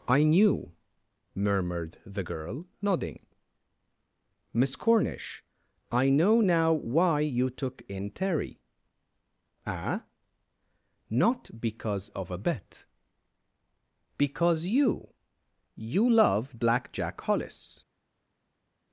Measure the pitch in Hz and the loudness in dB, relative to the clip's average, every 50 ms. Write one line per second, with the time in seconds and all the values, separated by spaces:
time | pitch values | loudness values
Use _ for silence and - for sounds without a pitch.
0 | _ - 123 143 156 156 156 185 214 202 113 76 - - - _ _ _ _ _ | _ 2 2 4 4 4 6 6 6 4 2 0 -4 -10 -16 _ _ _ _ _
1 | _ _ _ _ _ _ _ 95 101 101 101 98 90 87 87 85 82 82 - - | _ _ _ _ _ _ _ 0 0 2 2 2 0 0 -2 -2 -4 -6 -8 -14
2 | _ 113 98 98 90 - 87 80 78 82 104 147 180 _ _ _ 202 202 190 139 | _ -8 -6 -6 -4 -4 -6 -6 -6 -6 -8 -8 -10 _ _ _ -2 -2 0 0
3 | 98 80 64 - _ _ _ _ _ _ _ _ _ _ _ _ _ _ _ _ | -2 -6 -6 -10 _ _ _ _ _ _ _ _ _ _ _ _ _ _ _ _
4 | _ _ _ _ _ _ _ _ _ _ - 117 131 139 - - - 220 233 220 | _ _ _ _ _ _ _ _ _ _ 0 0 0 0 0 -2 2 2 2 2
5 | 151 90 69 - - - - - _ _ _ _ _ _ _ _ _ _ - 123 | 2 -2 -4 -8 -12 -14 -14 -16 _ _ _ _ _ _ _ _ _ _ 0 2
6 | 131 135 135 143 170 202 220 240 214 185 175 165 165 165 165 147 - 117 123 160 | 2 4 4 4 4 4 4 4 4 4 4 4 4 2 2 0 -2 0 0 2
7 | 185 175 156 147 151 151 127 117 127 131 127 - 135 127 - - - - 101 95 | 2 2 2 0 0 0 0 0 0 0 -2 -4 -6 -6 -6 -8 -12 -8 -6 -6
8 | 101 101 - - 190 196 180 123 78 62 - _ _ _ _ _ _ _ _ _ | -6 -6 -4 -4 -2 -2 0 -2 -2 -4 -10 _ _ _ _ _ _ _ _ _
9 | _ _ _ _ _ _ _ _ _ _ _ _ _ 107 92 85 87 107 160 233 | _ _ _ _ _ _ _ _ _ _ _ _ _ -6 -6 -4 -4 -4 -4 -4
10 | - _ _ _ _ _ _ _ _ _ _ _ _ _ _ _ _ _ _ _ | -8 _ _ _ _ _ _ _ _ _ _ _ _ _ _ _ _ _ _ _
11 | _ _ 113 123 165 226 262 - _ - - 113 117 113 107 - - 110 101 98 | _ _ 0 2 2 2 0 -2 _ -16 -10 -4 -4 -4 -4 -4 -4 -4 -2 -2
12 | - - - 101 92 87 92 90 113 175 156 101 _ _ - - - _ _ _ | -4 -6 -6 -8 -6 -6 -6 -4 -2 -2 -4 -4 _ _ -20 -20 -20 _ _ _
13 | _ _ _ _ _ _ _ _ _ _ _ _ _ _ _ _ _ _ _ _ | _ _ _ _ _ _ _ _ _ _ _ _ _ _ _ _ _ _ _ _
14 | _ _ _ - 143 139 - - 165 175 165 156 165 185 214 277 294 220 104 76 | _ _ _ -2 -2 -2 0 0 0 0 0 0 -2 0 0 2 2 2 0 -2
15 | 87 _ _ _ _ _ _ _ _ _ _ _ _ _ _ - 110 113 131 190 | -8 _ _ _ _ _ _ _ _ _ _ _ _ _ _ -10 -8 -2 0 2
16 | 226 247 233 220 214 120 98 107 123 - - 113 117 117 117 120 - - - - | 2 4 4 4 4 4 2 0 -2 -4 -6 0 2 2 2 2 -2 -6 -6 -4
17 | 87 82 - - - - - - - - - - - - - - - _ _ _ | -4 -4 -4 -6 -2 -2 -2 -2 -2 -6 -8 -8 -8 -8 -10 -14 -16 _ _ _
18 | _ _ _ _ _ _ _ _ _ _ _ _ _ _ _ _ _ _ | _ _ _ _ _ _ _ _ _ _ _ _ _ _ _ _ _ _